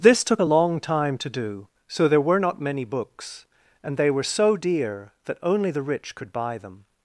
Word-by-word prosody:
This 230 +3 +8
took 225 -3 +1
a 185 - +4
long 165 0 +3
time 150 -3 -1
to 145 +3 -7
do, 105 -6 -7 0.2
so 165 - +2
there 150 -1 +5
were 175 +6 +3
not 175 -4 -1
many 140 -2 -4
books, 115 - -9 0.4
and 145 -2 -7
they 145 0 +3
were 135 -1 0
so 215 +4 +3
dear 105 - -3
that - - -7
only 195 +2 +1
the 150 -3 -3
rich 145 +1 -6
could - - -14
buy 120 -1 -4
them. 100 -1 -19
150 Hz, 215 wpm, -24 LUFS, 125-175 Hz, 0.4 s, This